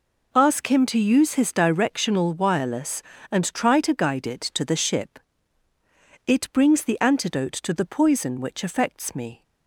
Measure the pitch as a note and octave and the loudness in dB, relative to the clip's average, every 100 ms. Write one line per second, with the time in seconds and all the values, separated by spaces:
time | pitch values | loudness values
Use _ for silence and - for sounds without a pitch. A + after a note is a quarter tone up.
0 | _ _ _ B3+ C#4+ - - C4+ B3+ A#3 | _ _ _ 4 4 2 0 2 2 0
1 | G#3 B3+ D#4 - A3+ - E3 E3 A3 - | 2 4 4 0 -2 2 2 2 -2 -2
2 | - G3 F3 E3 G3 E3+ B2+ A#2+ C#3+ - | -2 0 0 0 0 0 -2 -6 -8 -12
3 | - - - G3 F3 - A#3 C#4+ D4+ C#4+ | -14 -20 -4 -2 -2 -2 2 2 0 -2
4 | D#3 C3+ A#2 B2 - - C3+ D#3+ - C#3+ | -2 -2 -8 -8 -8 -6 -4 -2 -2 -4
5 | - - _ _ _ _ _ _ _ _ | -6 -16 _ _ _ _ _ _ _ _
6 | _ _ - B3+ - C4 C#4+ D4+ - G#3+ | _ _ -2 -2 0 2 4 4 0 0
7 | A#3+ C#4 F3+ C#3 C3 - - F3 E3+ - | 2 2 -2 -4 -4 -6 -6 -4 -4 0
8 | D#4 C#4 C3 B2+ C3 - F#3 - B3 _ | 2 2 -2 -6 -8 -8 -6 -2 -4 _
9 | - C#3 A#2 A#2 _ _ | -10 -8 -10 -14 _ _